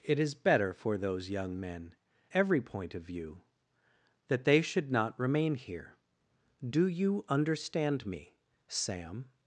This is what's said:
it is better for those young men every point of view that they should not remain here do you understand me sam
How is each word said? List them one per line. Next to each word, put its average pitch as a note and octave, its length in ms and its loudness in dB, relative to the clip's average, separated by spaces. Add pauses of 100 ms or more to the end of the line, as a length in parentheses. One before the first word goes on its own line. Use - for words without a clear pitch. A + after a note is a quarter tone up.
it C#3+ 160 2
is D3+ 140 0
better G#2+ 400 4
for G#2+ 240 -2
those F#2 340 -2
young F#2+ 300 -4
men E2+ 340 -10 (400)
every F#3 260 4
point F#2+ 340 -8
of E2+ 100 -8
view E2+ 380 -10 (880)
that B2+ 160 0
they D3 160 8
should D3+ 300 -2
not A2+ 280 0
remain D3+ 360 0
here F2 420 -10 (720)
do D#3+ 200 2
you G3 400 0
understand D3 760 0
me F2 280 -8 (340)
sam F#2+ 600 -8 (160)